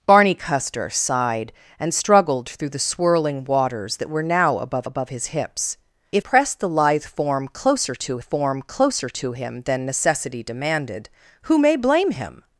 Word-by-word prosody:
Barney 200 -2 +8
Custer 140 -3 -3
sighed 120 -4 0 0.3
and 160 +3 -3
struggled 155 - +4
through 150 - -7
the 140 0 -9
swirling 155 -3 +1
waters 130 -6 -1
that - - -7
were 155 0 -2
now 170 0 +3
above 130 -2 -5
above 130 -1 -6
his 120 -3 -5
hips. - - -3 0.3
If 200 +1 +1
pressed 265 +5 +3
the 200 - -2
lithe 150 -2 +2
form 140 -3 -3
closer 255 - 0
to 125 +1 -5
form 135 +1 -2
closer 250 - 0
to 130 -1 -6
him 120 0 -9
than 130 -1 -2
necessity 135 -3 -1
demanded, 145 +6 -4 0.3
who 315 0 +3
may 300 +2 +5
blame 305 +8 +3
him? - - -11
145 Hz, 160 wpm, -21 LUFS, 130-175 Hz, 0.3 s, Barney